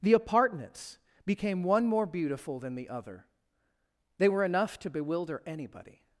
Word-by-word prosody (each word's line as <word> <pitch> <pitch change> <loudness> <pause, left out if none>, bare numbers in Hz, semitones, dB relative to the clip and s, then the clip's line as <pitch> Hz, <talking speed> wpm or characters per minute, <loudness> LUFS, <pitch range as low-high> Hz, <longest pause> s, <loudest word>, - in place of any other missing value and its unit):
The 210 +4 +5
apartments 230 +3 +2 0.3
became 200 -2 -1
one 210 +6 +4
more 220 -1 +2
beautiful 145 -6 -4
than 130 -1 -8
the 125 0 -10
other; 110 -7 -12 0.9
they 195 +2 +6
were 200 0 +2
enough 190 +3 0
to 195 - -7
bewilder 160 +1 -4
anybody. 155 -6 -13
180 Hz, 145 wpm, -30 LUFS, 145-205 Hz, 0.9 s, they